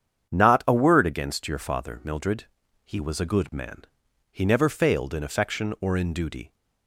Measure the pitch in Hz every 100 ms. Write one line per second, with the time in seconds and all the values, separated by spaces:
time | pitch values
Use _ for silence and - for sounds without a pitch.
0 | _ _ _ 87 110 123 - 120 143 170
1 | 87 71 71 - - 71 - 65 64 58
2 | 71 76 95 110 - _ _ _ _ -
3 | 76 78 85 101 90 69 58 - - _
4 | _ _ _ - 95 120 151 - 160 80
5 | 67 80 73 - 104 - 107 107 95 92
6 | 90 80 80 64 57 _ _ _